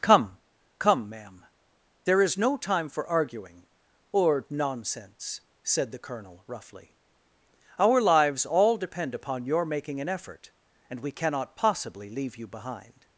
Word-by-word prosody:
"Come, 110 Hz, -, +6 dB, 0.4 s
come, 105 Hz, -, +4 dB
ma'am, 105 Hz, -4 st, -16 dB, 0.6 s
there 185 Hz, +2 st, +6 dB
is 190 Hz, -, +2 dB
no 250 Hz, +8 st, +1 dB
time 185 Hz, -, -1 dB
for -, -, -5 dB
arguing, 110 Hz, -, -3 dB, 0.4 s
or 160 Hz, -8 st, +3 dB
nonsense," 135 Hz, -, -5 dB, 0.2 s
said -, -, +1 dB
the -, -, -11 dB
Colonel 100 Hz, -8 st, -13 dB
roughly. -, -, -15 dB, 0.8 s
"Our 230 Hz, +7 st, +6 dB
lives 150 Hz, -, +5 dB
all 205 Hz, +7 st, +4 dB
depend 175 Hz, -, -6 dB
upon 130 Hz, -2 st, -6 dB
your 160 Hz, +6 st, +1 dB
making 150 Hz, -3 st, -5 dB
an 140 Hz, -, -5 dB
effort, 190 Hz, -1 st, -8 dB, 0.4 s
and 125 Hz, -1 st, -10 dB
we 145 Hz, -, -5 dB
cannot 140 Hz, -4 st, -3 dB
possibly 140 Hz, -, -1 dB
leave 130 Hz, +2 st, -7 dB
you 115 Hz, -1 st, -11 dB
behind." 115 Hz, -1 st, -13 dB
145 Hz, 140 wpm, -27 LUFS, 115-180 Hz, 0.8 s, Come